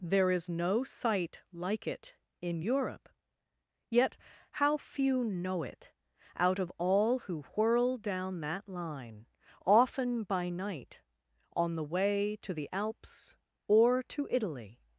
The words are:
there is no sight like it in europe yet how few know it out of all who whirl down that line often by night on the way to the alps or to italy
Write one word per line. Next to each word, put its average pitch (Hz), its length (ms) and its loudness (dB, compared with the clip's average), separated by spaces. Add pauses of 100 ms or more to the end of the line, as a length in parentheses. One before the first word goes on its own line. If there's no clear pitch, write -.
there 185 280 2
is 180 180 0
no 175 340 0
sight 208 600 -4 (100)
like 180 320 -4
it - 320 -8 (240)
in 170 220 -2
europe 214 480 -2 (800)
yet 240 260 4 (360)
how 294 260 2
few 262 480 0
know 185 360 -2
it - 300 -10 (460)
out 180 200 4
of 180 200 -2
all 208 420 4
who 160 220 -4 (120)
whirl 240 440 2
down 190 420 -4
that 160 260 -4
line 143 600 -8 (400)
often 240 580 4
by 180 240 -2
night 175 540 -6 (520)
on 170 200 0
the 160 100 -2
way 202 540 0
to - 160 -8
the 147 180 -4
alps - 640 -6 (320)
or 240 360 6
to - 280 -4
italy 143 480 -4 (180)